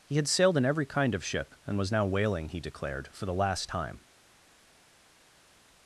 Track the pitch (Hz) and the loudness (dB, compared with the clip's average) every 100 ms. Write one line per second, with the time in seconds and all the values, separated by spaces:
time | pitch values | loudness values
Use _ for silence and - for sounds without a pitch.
0 | _ 147 147 - 185 156 127 151 139 143 | _ -2 0 4 4 6 2 2 -2 0
1 | 135 98 - 80 73 - - 101 98 110 | 2 0 -2 -4 -6 -12 -4 -2 0 2
2 | 98 98 107 90 78 87 76 - 73 69 | 2 2 2 0 -4 -8 -8 -8 -6 -6
3 | 69 - 95 90 98 92 - 92 67 - | -10 -10 -4 0 0 0 -4 -4 -6 -10
4 | - _ _ _ _ _ _ _ _ _ | -20 _ _ _ _ _ _ _ _ _
5 | _ _ _ _ _ _ _ _ | _ _ _ _ _ _ _ _